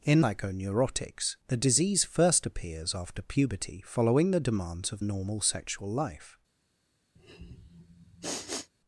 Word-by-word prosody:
In 155 +2 +6
psychoneurotics 100 +4 -2
the 130 - -1
disease 165 - +5
first 170 -1 +5
appears 85 +3 -6
after 90 +2 -9
puberty 100 -4 -2
following 125 - +3
the 175 - +3
demands 95 - -3
of 105 - -12
normal 105 +1 -4
sexual 95 - 0
life. - - -6
105 Hz, 100 wpm, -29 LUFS, 95-140 Hz, -, In